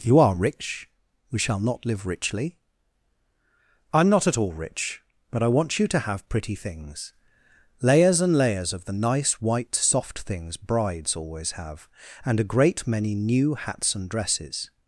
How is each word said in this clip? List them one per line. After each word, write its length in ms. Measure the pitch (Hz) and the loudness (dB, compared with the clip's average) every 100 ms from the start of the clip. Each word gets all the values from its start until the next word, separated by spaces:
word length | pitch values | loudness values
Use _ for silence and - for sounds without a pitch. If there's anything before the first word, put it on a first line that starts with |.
You 140 | 113 143 | 6 6
are 180 | 131 | 6
rich? 540 | 87 110 - - - - _ _ _ _ | 4 -2 -2 -12 -12 -14 _ _ _ _
We 80 | 110 | -4
shall 220 | - 101 | -2 0
not 260 | 113 120 | -2 -2
live 220 | 117 104 101 | -4 -4 -4
richly?" 500 | 87 - 101 156 _ _ _ _ _ _ _ _ _ _ _ _ _ _ | -4 -4 -4 -6 _ _ _ _ _ _ _ _ _ _ _ _ _ _
"I'm 160 | 156 185 | 2 4
not 200 | 208 185 | 4 4
at 80 | 135 | 0
all 160 | 98 | -2
rich; 500 | 80 80 - - - _ _ _ | -4 -8 -8 -10 -10 _ _ _
but 140 | 117 | 0
I 60 | 117 | 2
want 280 | 123 160 - | 2 2 0
you 120 | 208 | 0
to 100 | 160 | 0
have 300 | 107 98 _ | -2 -6 _
pretty 260 | 113 - | -4 -4
things 580 | 101 101 78 76 73 - _ _ _ _ _ _ _ | -8 -8 -10 -12 -14 -16 _ _ _ _ _ _ _
layers 400 | 123 147 180 175 | 4 6 6 4
and 160 | 180 156 | 4 4
layers 360 | 127 95 87 | 4 2 -4
of 120 | 92 | -6
the 80 | - | -6
nice, 480 | 98 113 135 139 - | -2 0 0 -2 -2
white, 340 | 110 117 120 | 0 0 -2
soft 440 | - - 131 - - | -2 0 0 -2 -12
things 360 | - 92 82 - | -6 -6 -6 -12
brides 580 | - 117 104 85 78 | -2 0 0 -2 -6
always 380 | 82 80 80 80 | -6 -6 -8 -8
have, 360 | - 80 76 - _ - - | -8 -12 -12 -18 _ -20 -8
and 140 | 135 110 | -2 0
a 60 | |
great 420 | 101 120 156 - - | 2 4 4 2 -4
many 280 | 110 107 | -2 -2
new 400 | 104 107 123 143 | -2 0 2 2
hats 400 | 147 - - - | -2 -8 -4 -4
and 140 | 104 92 | -4 -6
dresses. 600 | 110 101 - 73 - - _ | -4 -2 -4 -6 -12 -12 _